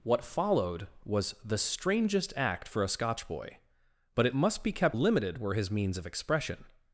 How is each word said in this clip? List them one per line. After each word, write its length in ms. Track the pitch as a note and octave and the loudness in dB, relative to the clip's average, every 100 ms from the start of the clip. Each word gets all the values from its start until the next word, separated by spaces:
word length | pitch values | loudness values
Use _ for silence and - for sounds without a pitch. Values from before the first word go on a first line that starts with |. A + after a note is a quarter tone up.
What 200 | A#2 A#2+ | 2 0
followed 640 | - - G3+ E3+ F2+ E2+ G2+ - | 0 -2 2 2 2 -4 -10 -14
was 280 | - G#2 G2 - | -2 0 0 -6
the 160 | G#2+ G#2+ | -4 -2
strangest 720 | - - F3+ G#3+ G#3+ G3 - | -2 -2 0 2 2 2 0
act 320 | - B2 F2 - | -2 -2 -2 -4
for 160 | A2 | 0
a 40 | G2 | 0
Scotch 400 | - A#2 A2+ - | 0 -2 -2 -6
boy, 320 | D#2+ - - _ _ _ _ _ | -8 -8 -16 _ _ _ _ _
but 100 | - | 2
it 80 | A#2+ | 2
must 300 | C3+ F#3 - | 4 2 2
be 80 | A3 | -4
kept 280 | - E3+ | 2 2
limited 480 | A2 F3+ G3+ G2 E2+ | 4 4 4 0 -4
were 160 | G#2 | -2
his 160 | G2+ F#2+ | 0 0
means 260 | G#2 G2 F#2 | 0 0 -2
of 100 | E2+ | -6
expression. 600 | - - D#3 - E2+ - _ _ | -10 -2 -2 -2 -8 -12 _ _